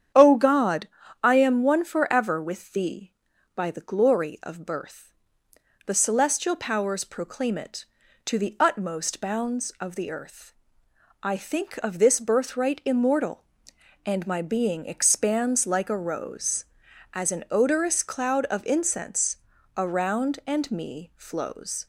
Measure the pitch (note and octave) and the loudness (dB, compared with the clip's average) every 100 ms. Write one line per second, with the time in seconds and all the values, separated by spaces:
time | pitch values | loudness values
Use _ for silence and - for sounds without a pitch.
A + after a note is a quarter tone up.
0 | _ C4 C#4+ B3+ C4+ C#4+ A3 D#3 - _ | _ 8 10 8 4 4 2 -2 -6 _
1 | - - A#3 C4 C4+ B3 B3+ D#4 E4+ D#4+ | -20 -2 4 6 4 4 4 2 0 -2
2 | D4 B3+ A3 D#3+ D#3+ F#3+ - G3 F3+ - | 2 2 0 -4 -4 -10 -6 -4 -4 -8
3 | F#3+ _ _ _ _ - F3 - - F#3+ | -16 _ _ _ _ -6 -6 -6 -6 2
4 | B3 G#3+ D#3 - - E3+ D#3+ D3+ - - | 4 4 -2 -8 -14 -12 -8 -8 -8 -20
5 | - _ _ _ _ _ _ _ - G3 | -20 _ _ _ _ _ _ _ -4 0
6 | - A3+ D4 - F4 F4 - G#3+ G3 G3 | 2 4 2 2 -2 -4 -2 -2 -2 -4
7 | - - E3+ - B3 F3+ - - - _ | -8 -8 -10 -4 -4 -4 -8 -16 -16 _
8 | _ _ - A3 G3 - D#4+ G#3+ F#3 E3 | _ _ -4 -2 -2 2 2 2 -6 -4
9 | D#3+ - G3 A3 A#3+ B3 - - F#3 F3+ | -6 -6 -4 -4 -2 -4 -8 -10 -10 -6
10 | E3 D3+ C#3 - - _ _ _ _ _ | -8 -8 -12 -20 -20 _ _ _ _ _
11 | _ _ G3 F#3+ - D#4 G4 - A3 F3 | _ _ -4 -4 -4 -4 -4 -6 -6 4
12 | A3+ - A3+ A#3 B3+ B3+ B3+ C#4+ C4+ B3 | 4 4 2 0 0 -2 -2 -2 0 2
13 | B3 D4 G#3+ - _ _ - _ _ _ | 2 2 0 -6 _ _ -20 _ _ _
14 | - G3 F3+ F3 E3+ A3+ A#3 - - - | -6 -4 -2 -4 -2 0 0 -2 -8 -2
15 | - - G#3+ A3 B3 B3 F#3 F#3 F#3 G#3 | 0 2 0 0 0 0 0 -2 -2 -4
16 | E3+ D#3 B1+ B1 - - - _ _ - | -4 -6 -10 -6 -4 -4 -8 _ _ -20
17 | - F#3 F#3 F3+ - G3+ C4 D#4 E4+ - | -12 -4 -2 -2 -2 2 4 2 0 -2
18 | - - B3+ C4+ C4 G3+ - D#4 - - | -4 -4 -2 0 0 -4 0 0 0 -4
19 | - - - - _ _ _ - F#3 F3+ | -6 -4 -4 -6 _ _ _ -4 -2 0
20 | F#3 G#3+ C4+ C#4 - D4 C#4+ F3 - C3+ | 0 0 -2 -4 -2 -2 -2 -4 -6 -12
21 | F3 _ - E3 F#2 - - - | -16 _ -8 -6 -6 -8 -10 -10